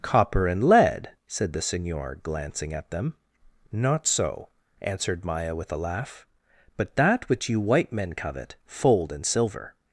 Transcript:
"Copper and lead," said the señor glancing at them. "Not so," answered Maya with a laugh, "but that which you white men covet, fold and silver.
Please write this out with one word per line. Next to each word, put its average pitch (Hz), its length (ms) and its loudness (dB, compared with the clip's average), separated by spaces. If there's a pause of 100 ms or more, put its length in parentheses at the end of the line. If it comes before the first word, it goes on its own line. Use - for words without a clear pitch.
"Copper 101 460 2
and 90 160 0
lead," 180 480 4 (160)
said 90 260 -4
the 78 60 -2
señor 80 640 -6
glancing 78 500 -6
at 76 160 -8
them. 104 260 -4 (560)
"Not 131 360 0
so," - 420 -2 (320)
answered 92 420 -2
Maya 82 320 -4
with 82 160 -6
a 78 60 -4
laugh, 85 480 -8 (500)
"but - 200 -4
that 190 340 2
which - 200 0
you 113 100 2
white 117 340 2
men 95 200 -4
covet, 65 520 -8
fold 95 460 4
and 73 160 -6
silver. - 480 -2 (180)